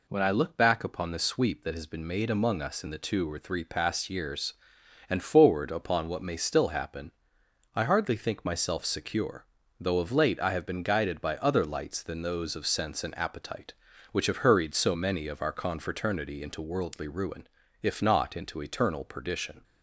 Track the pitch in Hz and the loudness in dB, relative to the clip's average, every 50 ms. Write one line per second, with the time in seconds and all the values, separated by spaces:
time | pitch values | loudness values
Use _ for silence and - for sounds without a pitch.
0 | _ _ - 101 95 98 98 113 160 - - - 117 113 113 - - - - - | _ _ -2 0 2 2 4 2 0 0 2 4 4 4 4 2 -2 -8 -4 -4
1 | 85 85 85 82 - - - - 127 107 76 - - 82 80 82 80 - - 82 | -4 -4 -2 -2 -2 -2 0 2 0 0 0 -2 -6 -6 -6 -6 -8 -8 -8 -8
2 | 80 82 87 101 110 110 107 101 107 117 104 80 71 67 - - - - - - | -6 -4 -2 -2 0 0 0 2 2 2 0 0 -4 -6 -6 -6 -8 -8 -8 -8
3 | - - 107 98 87 76 76 73 - - 92 87 82 _ - 87 85 85 - - | -4 0 0 0 0 0 -4 -8 -6 -4 -4 -4 -4 _ -2 0 0 0 0 -2
4 | - - 95 92 80 71 69 - - - - _ _ - _ _ _ - - - | -4 -4 -4 -4 -4 -4 -4 -4 -6 -6 -8 _ _ -20 _ _ _ -20 -20 -20
5 | - - 92 92 - - - 156 156 120 82 73 71 - 80 85 - - 92 85 | -6 -4 -2 -2 -2 6 8 10 10 10 8 2 -4 -4 -6 -8 -2 0 0 0
6 | 82 82 87 85 - 90 85 82 - - - 156 135 92 80 71 67 - - 71 | 0 -2 -6 -6 -4 -6 -4 -4 -4 2 2 2 2 2 -2 -4 -6 -6 -8 -12
7 | 73 - _ _ _ _ _ _ _ _ _ _ _ _ _ 113 113 127 185 220 | -12 -12 _ _ _ _ _ _ _ _ _ _ _ _ _ -2 2 2 2 2
8 | 208 - 117 107 - 117 104 - - 90 87 - - - 85 - - - - - | 2 0 -2 0 0 -4 -4 -2 -4 -4 -2 0 0 0 0 -2 0 -2 -4 -4
9 | - - - 110 95 - - - - _ _ _ _ _ _ _ - 92 90 90 | -6 -4 -2 -2 -2 -2 -6 -10 -16 _ _ _ _ _ _ _ 0 2 2 2
10 | 85 87 123 143 156 127 92 - 85 95 92 90 85 - 90 90 87 101 101 110 | 2 2 2 4 4 4 2 0 0 0 0 -2 -4 -4 -6 -4 0 2 2 2
11 | 110 95 85 - - 80 76 - - 143 139 110 85 76 73 71 73 76 - - | 2 0 -2 -2 -2 -4 -2 0 0 2 2 2 2 2 -2 -6 -6 -4 -8 -8
12 | - - 82 82 82 87 87 85 85 78 - 80 73 - - - 80 78 76 - | -6 -6 -6 -4 -2 -2 -2 -2 -2 -4 -6 -4 0 0 0 0 0 -4 -4 -6
13 | - 80 - - 85 - - 85 - - - - - - - _ _ - - - | -6 -6 -4 -4 -4 -4 -4 -10 -12 -10 -12 -12 -12 -18 -20 _ _ -20 -20 -20
14 | - - - 101 - - - - - 131 110 92 82 78 - - - 107 87 85 | -20 -2 -2 0 2 2 0 4 6 6 6 6 4 2 0 2 4 4 2 2
15 | 90 98 98 82 76 76 73 - 76 78 - - - 90 85 80 - 95 87 - | 0 0 0 0 -2 -6 -6 -4 -4 -4 -4 -2 -4 -4 -4 -2 -4 -6 -4 -2
16 | - 107 98 82 71 69 71 71 71 73 - - 80 78 87 92 90 82 - - | -2 -2 0 -2 -4 -6 -6 -8 -8 -8 -8 -8 -6 -4 -2 -2 -2 -2 -4 -6
17 | 80 73 71 92 98 85 - - - _ _ _ _ _ _ _ - 104 - - | -6 -6 -4 -4 -4 -4 -4 -8 -14 _ _ _ _ _ _ _ -2 0 0 4
18 | 101 107 104 80 64 - - 87 82 - - 78 71 71 - - 123 98 80 71 | 4 6 6 6 4 0 -4 -8 -8 -6 -8 -8 -8 -8 -2 0 0 0 0 -4
19 | 65 _ - 69 65 85 87 - - - - - - _ _ _ | -8 _ -10 -8 -4 -4 -4 -4 -6 -10 -12 -18 -20 _ _ _